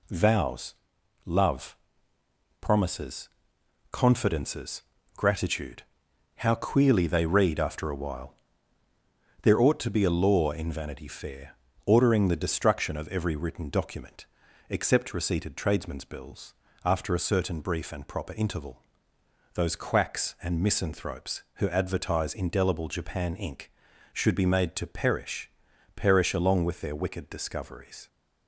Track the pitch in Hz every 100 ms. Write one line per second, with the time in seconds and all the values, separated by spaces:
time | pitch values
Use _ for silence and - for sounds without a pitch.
0 | _ 87 107 110 69 64 - _ _ _
1 | _ _ - 85 95 71 - - _ _
2 | _ _ _ _ _ _ - 104 90 -
3 | 69 - - _ _ _ _ _ _ -
4 | 123 120 104 76 67 - - - _ _
5 | _ - 101 104 90 - 67 58 _ _
6 | _ _ _ - 113 113 - 143 139 104
7 | 85 85 82 98 95 78 76 - 78 71
8 | 71 65 65 _ _ _ _ _ _ _
9 | _ _ _ _ 113 107 127 156 110 104
10 | 95 87 95 95 76 78 82 80 76 71
11 | 73 - 76 67 69 - _ _ - 113
12 | 123 110 98 82 87 - 110 107 - 76
13 | 78 95 85 76 82 - 76 98 - -
14 | 65 - - _ _ _ _ 98 - 127
15 | - 87 - 85 - - 101 101 - 69
16 | - 73 65 - - _ _ _ 92 92
17 | - 87 - 95 - 82 73 82 - 73
18 | 69 80 - - 107 - 71 64 _ _
19 | _ _ _ _ _ - 85 - - 107
20 | - - - - 87 85 101 - 82 -
21 | 76 65 - - _ - 92 90 90 92
22 | - 82 80 - 92 98 92 87 80 -
23 | - 95 87 85 85 67 - _ _ _
24 | - - 113 90 92 92 87 - - -
25 | 131 85 - - - _ _ _ _ -
26 | 101 95 87 90 92 95 85 85 78 76
27 | 90 90 71 78 - 78 71 64 60 -
28 | - _ _ _